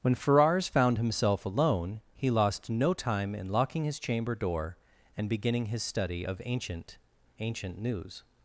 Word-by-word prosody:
When 125 0 +3
Ferrars 150 +8 +5
found 125 -4 +4
himself 110 -3 +1
alone 105 - +1
he 135 -2 0
lost 105 -1 +1
no 130 +9 +3
time 105 - -2
in 95 -3 -7
locking 130 +9 +1
his 150 0 -3
chamber 120 -3 -2
door 85 -6 -4 0.4
and 105 0 -3
beginning 120 +1 0
his 110 0 -3
study 90 -1 -3
of 95 +1 -5
ancient 120 -9 -6 0.4
ancient 110 -5 -5
news. 115 +1 -6
115 Hz, 155 wpm, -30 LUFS, 100-125 Hz, 0.4 s, Ferrars